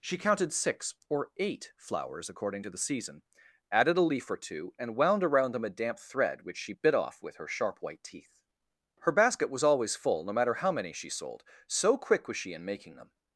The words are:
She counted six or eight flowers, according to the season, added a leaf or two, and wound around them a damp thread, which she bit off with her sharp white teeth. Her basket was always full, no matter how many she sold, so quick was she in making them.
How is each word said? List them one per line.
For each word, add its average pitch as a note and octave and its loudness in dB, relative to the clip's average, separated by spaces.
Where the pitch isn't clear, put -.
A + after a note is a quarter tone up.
She - -6
counted F#3+ 2
six - -2
or C#3+ -2
eight - -4
flowers, D2 -6
according G2+ -6
to G2 -10
the F2 -12
season, F2+ -6
added C3+ 6
a F#3 4
leaf D3 0
or F#2 -2
two, E2 -8
and A#2 -6
wound F3+ 4
around C3+ 4
them A2+ -2
a G#2 -4
damp A2+ -4
thread, G#2 0
which F2+ -10
she - -10
bit D3 4
off D#2 -2
with D#2+ -10
her D#2 -12
sharp G#2 -4
white D2+ -10
teeth. - -18
Her E3+ 2
basket E3+ 4
was C3 -4
always C#3 4
full, F2 0
no G2 -6
matter A#2+ 2
how F#3 0
many G2 -4
she - -12
sold, B1 -10
so - 2
quick - 2
was G#2+ -4
she F#2 -8
in E2 -10
making F#2 -8
them. - -20